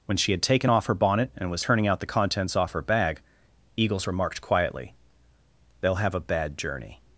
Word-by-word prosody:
When 100 - -2
she 90 - +3
had 90 -3 0
taken 130 +2 +4
off 115 -4 +4
her 110 - +1
bonnet 105 +7 +2
and 90 -2 -5
was 85 - -2
turning 110 +1 +3
out 95 - +1
the - - -7
contents 100 -3 -1
off - - +1
her - - -4
bag, - - 0 0.5
Eagles 105 -4 0
remarked 95 -1 -3
quietly: - - -1 0.9
'They'll 95 +5 +1
have 100 -1 -1
a 90 - -2
bad 75 -2 -4
journey. - - -7
100 Hz, 200 wpm, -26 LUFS, 90-110 Hz, 0.9 s, taken